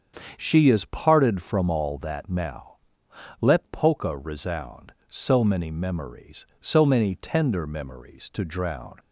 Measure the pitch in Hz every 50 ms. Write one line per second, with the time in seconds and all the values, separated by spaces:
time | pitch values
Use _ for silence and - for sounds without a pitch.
0 | _ _ _ - - - - - - - - 160 151 135 117 104 - _ - -
1 | - 156 160 156 139 120 101 90 - - - 98 90 87 82 78 76 73 73 -
2 | - 78 76 73 - 92 92 87 85 73 62 - - - - _ _ _ _ _
3 | _ _ - - - - - _ 110 120 156 175 _ _ - - - 160 156 _
4 | - 87 73 69 69 78 76 76 - 92 85 78 71 58 57 69 - - - _
5 | _ _ - - - - 131 123 113 104 98 90 85 80 78 80 87 92 90 82
6 | 73 62 58 62 - - - - - _ _ _ - - - 156 156 143 135 120
7 | 110 98 92 _ - - - 160 156 139 101 90 78 73 76 78 71 65 64 64
8 | 62 - - 67 - - _ - 98 78 82 90 90 85 73 67 60 50 - -
9 | _ _